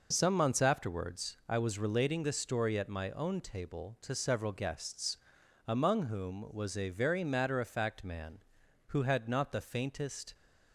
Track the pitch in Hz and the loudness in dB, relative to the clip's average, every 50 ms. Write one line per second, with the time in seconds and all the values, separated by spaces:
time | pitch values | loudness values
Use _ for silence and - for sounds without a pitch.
0 | _ _ - - 160 180 196 180 156 135 117 - 131 131 147 - - 98 85 85 | _ _ 2 4 4 4 6 6 4 4 4 6 6 4 4 2 -2 -4 -4 -2
1 | 87 87 90 - - - - - - - 113 117 117 117 95 101 107 107 107 120 | -4 -4 -6 -8 -8 -10 -10 -12 -6 0 0 2 2 0 0 0 0 2 4 4
2 | 131 143 160 165 156 147 139 - - - 131 117 117 110 110 104 98 - 101 95 | 2 2 2 0 0 0 -2 -2 -2 0 2 2 4 4 2 2 0 0 0 -2
3 | 95 95 - - 147 180 196 180 - - - 95 90 85 - 82 82 95 113 _ | -2 -2 -2 -2 -2 -2 -2 -2 -4 -6 -6 -6 -6 -6 -6 -8 -8 -8 -10 _
4 | - - 131 - - - 127 107 110 107 98 - 104 85 80 - - - - - | -8 -6 -4 -2 2 2 2 2 2 -2 -2 0 -2 -2 -2 -4 -8 -10 -8 -6
5 | - - - - _ - - - - - _ _ _ - 113 123 147 180 220 226 | -6 -6 -6 -6 _ -20 -20 -20 -20 -20 _ _ _ -2 0 2 4 4 2 2
6 | 165 113 110 98 92 90 92 98 110 113 - 107 104 98 95 104 98 95 87 95 | 0 -2 -2 -2 -4 -4 -6 -8 -10 -8 -4 -4 -4 -2 -2 -2 -2 -2 0 2
7 | 123 151 175 185 180 147 131 127 131 131 135 127 120 - - 117 110 110 - - | 2 2 2 2 0 2 2 2 2 2 2 0 -2 -2 0 0 0 0 -2 -6
8 | - 92 85 82 78 80 82 - _ _ _ _ - _ _ _ _ - - 143 | -8 -8 -6 -6 -8 -10 -12 -16 _ _ _ _ -20 _ _ _ _ -2 0 0
9 | 127 131 139 123 110 113 123 135 143 - - 107 - - - 120 127 139 - - | 4 4 2 2 2 0 0 0 0 0 -4 -6 -6 -2 -2 -2 -2 -2 -2 -4
10 | 147 135 - - - - - _ _ _ _ - _ _ | -6 -6 -6 -10 -12 -14 -16 _ _ _ _ -20 _ _